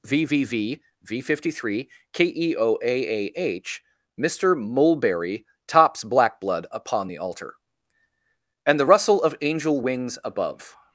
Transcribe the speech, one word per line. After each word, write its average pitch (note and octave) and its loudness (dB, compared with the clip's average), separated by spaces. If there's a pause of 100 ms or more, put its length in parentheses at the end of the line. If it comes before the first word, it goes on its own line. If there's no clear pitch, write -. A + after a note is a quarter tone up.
V D3+ 0
V C#3+ 0
V A2+ -4 (220)
V A#2 -6
fifty D3+ -4
three A2+ -6 (240)
KEOAAH A#2+ -2 (540)
Mister F3 0
MULBERRY A2+ 0 (220)
TOPS D#3+ 4
Black A2+ 2
blood F2+ -2
upon G#2 -4
the F2 -12
altar! E2+ -10 (1080)
and D3 4
the C#3 2
rustle G3+ 6
of D3+ 2
angel D3 0
wings B2+ -4
above - -6 (180)